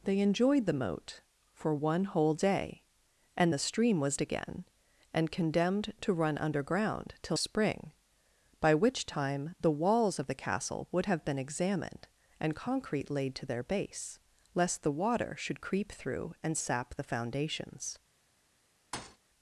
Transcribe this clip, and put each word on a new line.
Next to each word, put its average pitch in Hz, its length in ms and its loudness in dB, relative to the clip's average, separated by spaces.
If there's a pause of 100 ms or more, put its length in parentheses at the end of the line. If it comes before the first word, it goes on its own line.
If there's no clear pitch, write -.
They 196 160 2
enjoyed 226 460 4
the 175 80 2
moat 117 480 -4 (320)
for 156 220 0
one 156 300 2
whole 160 280 4
day, - 520 0 (520)
and 170 160 4
the 143 80 2
stream 220 420 2
was 139 220 0
again - 440 -4 (480)
and 160 160 2
condemned 175 720 0
to 208 120 0
run 156 240 2
underground 151 840 -2
till 160 160 -2
spring, - 560 0 (680)
by 156 140 6
which 220 320 2
time 139 540 -2
the 165 100 4
walls 190 480 2
of 139 120 -4
the 135 60 -4
Castle - 580 -4
would 180 140 2
have 180 200 0
been 139 120 0
examined 165 680 -2 (320)
and 156 160 0
concrete 247 540 -4
laid 139 260 -2
to - 100 -10
their 123 160 -4
base, - 560 -4 (360)
lest 180 280 0
the 151 100 2
water 196 460 0
should - 220 -6
creep - 320 -4
through - 500 -6
and 156 140 -2
sap 123 380 -4
the 143 100 -8
foundations. 131 960 -6 (1400)